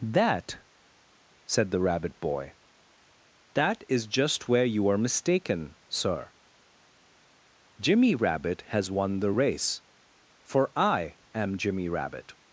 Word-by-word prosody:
"That," 110 -2 +1 0.9
said 110 -4 +2
the 95 - 0
Rabbit 90 -2 -1
boy, 70 -1 -4 1.0
"that - - +1
is 120 -4 0
just 135 +5 +1
where 120 +1 +5
you 105 -4 +1
are 100 0 +3
mistaken, 120 - 0
sir. - - -2 1.5
Jimmy 230 0 +5
Rabbit 80 +3 -1
has 100 -4 -1
won 100 0 -1
the 100 0 +1
race 125 +8 +1 0.6
for - - +1
I - - +1 0.2
am 100 -3 -2
Jimmy 95 -2 -2
Rabbit." 85 -1 -6
100 Hz, 115 wpm, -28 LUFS, 95-120 Hz, 1.5 s, where